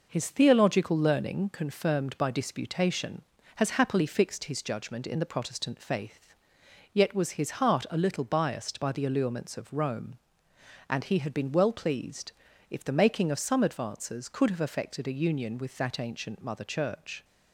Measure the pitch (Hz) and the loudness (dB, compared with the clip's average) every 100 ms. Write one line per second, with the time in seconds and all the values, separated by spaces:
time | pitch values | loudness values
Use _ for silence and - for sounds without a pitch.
0 | _ 170 - - 277 240 208 190 - 160 | _ -4 -4 6 8 10 8 6 2 4
1 | 156 139 - - 196 - 151 - 170 147 | 4 4 0 -2 -4 -2 -6 -2 0 0
2 | 135 - 139 131 - - 120 - 180 - | -2 -2 -2 0 -4 -8 -8 0 0 0
3 | - - _ _ - - 220 - 247 196 | -8 -10 _ _ -20 -2 0 2 2 2
4 | 151 - 190 - - 131 - 107 - 117 | 2 2 2 0 -8 -8 -4 -6 -6 -8
5 | 123 151 165 131 - - - 113 - 120 | -4 -4 -2 -4 -6 -8 -10 -10 -6 -6
6 | 104 - _ _ _ _ - - _ 202 | -6 -16 _ _ _ _ -20 -20 _ 2
7 | 196 196 175 - 147 - 254 147 - 165 | 2 2 -2 -2 -6 0 2 2 0 0
8 | 185 - 127 160 156 104 - - 139 135 | 0 -2 0 0 0 -4 -8 -4 -4 -2
9 | 139 135 127 120 - - - 139 147 110 | 0 0 0 -4 -8 -12 -8 -2 -2 -2
10 | 113 123 _ _ _ _ - - - 135 | -10 -16 _ _ _ _ -20 -20 -4 -4
11 | - 190 143 143 135 156 208 220 165 127 | 0 0 0 -2 0 4 4 2 -4 -4
12 | - - - _ - _ _ - - 139 | -6 -12 -16 _ -20 _ _ -8 -2 4
13 | 220 220 170 143 - 262 190 - 117 101 | 4 4 0 0 0 2 2 0 -8 -8
14 | - 117 123 - 262 170 156 - - - | -10 -10 -10 0 2 2 -2 -2 -6 -6
15 | 135 135 165 147 113 120 131 - 127 - | -6 0 0 0 -4 -6 -8 -4 -4 -4
16 | 117 110 - 104 - 110 - - 139 - | -6 -6 -10 -8 -8 -8 -6 -4 -4 -6
17 | - - _ _ _ | -12 -16 _ _ _